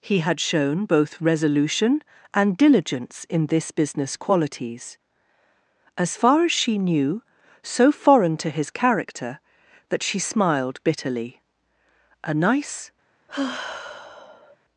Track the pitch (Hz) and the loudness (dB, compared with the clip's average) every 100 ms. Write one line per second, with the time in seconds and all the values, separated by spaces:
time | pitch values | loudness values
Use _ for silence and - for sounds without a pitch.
0 | - 196 165 160 - 165 139 160 208 156 | 0 0 0 -2 0 0 0 -2 2 2
1 | 151 - 160 160 156 147 151 - 220 294 | 2 0 0 2 2 2 0 0 0 0
2 | _ - _ 202 202 180 294 240 - 127 | _ -20 _ 0 0 4 6 6 2 -8
3 | 120 - - 170 151 160 - - 147 - | -8 -16 -4 -2 0 0 -2 -2 -2 -2
4 | 135 - - 190 147 - 120 117 - - | -6 -6 0 0 0 -6 -10 -10 -18 -20
5 | _ _ _ _ _ _ _ _ _ - | _ _ _ _ _ _ _ _ _ -4
6 | 175 - 240 302 339 - - 214 185 156 | -4 2 4 4 2 0 -2 0 0 2
7 | 135 208 _ _ _ _ - - 262 - | 0 -2 _ _ _ _ -10 4 4 4
8 | - 269 175 156 165 151 147 - 254 202 | 4 6 4 0 -4 -4 -6 -2 0 0
9 | - - 123 135 _ _ _ _ _ - | -4 -10 -10 -12 _ _ _ _ _ -6
10 | - 196 - 220 185 143 127 - - 147 | -4 -6 -4 0 2 2 -2 -2 -2 -2
11 | 139 123 120 - _ _ _ _ _ _ | -4 -6 -8 -12 _ _ _ _ _ _
12 | _ _ - 151 180 269 285 - - _ | _ _ -4 0 2 0 -4 -14 -16 _
13 | _ _ _ - 262 - - - - - | _ _ _ -6 -6 -6 -12 -14 -16 -18
14 | - - - - - _ _ | -20 -20 -20 -20 -20 _ _